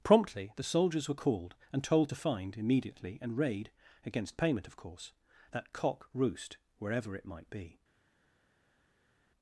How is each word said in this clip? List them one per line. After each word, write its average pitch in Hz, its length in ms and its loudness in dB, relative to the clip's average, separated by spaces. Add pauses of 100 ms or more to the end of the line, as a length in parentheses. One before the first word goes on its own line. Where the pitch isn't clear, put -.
Promptly 180 520 6
the - 80 -6
soldiers 165 440 2
were 143 80 -2
called 92 400 0 (160)
and 135 120 -2
told 156 260 4
to 131 60 -6
find 98 420 -4
immediately 113 640 0
and 120 160 -6
raid, 117 340 -2 (340)
against 113 320 -4
payment 147 300 0
of - 100 -18
course, - 360 -16 (380)
that - 220 -8
cock - 420 -2
roost, 127 420 -2 (220)
wherever 110 360 -4
it - 100 -10
might 82 240 -14
be. 87 300 -12 (1600)